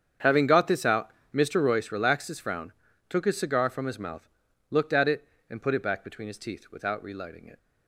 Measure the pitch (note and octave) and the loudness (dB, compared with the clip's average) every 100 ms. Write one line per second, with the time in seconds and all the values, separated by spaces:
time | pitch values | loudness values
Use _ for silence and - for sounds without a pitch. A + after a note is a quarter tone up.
0 | _ _ C#3 C#3+ C#3 D#3+ F3 F3+ B2 A2 | _ _ 4 4 6 4 4 0 2 2
1 | - _ _ C3+ C#3+ E3 C#3 A2+ - G#2 | -2 _ _ 0 2 2 2 2 -2 0
2 | A#2 C#3+ - D#3 A2+ F2 E2 _ _ _ | 2 0 -4 -8 -6 -6 -8 _ _ _
3 | _ F3+ - - D#3 C3 B2+ - C3 G#2+ | _ -2 0 -2 -2 0 0 -2 -6 -6
4 | F#2 D#2+ _ _ _ _ _ D3 D3+ C#3+ | -10 -10 _ _ _ _ _ 0 2 2
5 | C#3 D3 _ _ _ A#2+ C#3 C3 G#2 F#2+ | 2 0 _ _ _ -4 -2 0 -2 -4
6 | - - G#2+ G#2 - F2+ - - G2+ G#2 | -6 -12 -12 -10 -10 -10 -12 -6 -4 -4
7 | G2 G2 F2 E2 E2 - _ _ | -8 -10 -12 -14 -20 -20 _ _